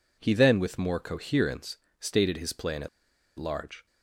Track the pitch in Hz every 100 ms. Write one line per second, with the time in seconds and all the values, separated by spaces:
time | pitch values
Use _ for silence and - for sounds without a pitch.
0 | _ _ - 104 135 107 90 - 90 87
1 | - 87 - 143 80 64 - - _ _
2 | - 107 95 85 87 - 85 76 69 _
3 | _ _ _ - 80 73 73 - _ _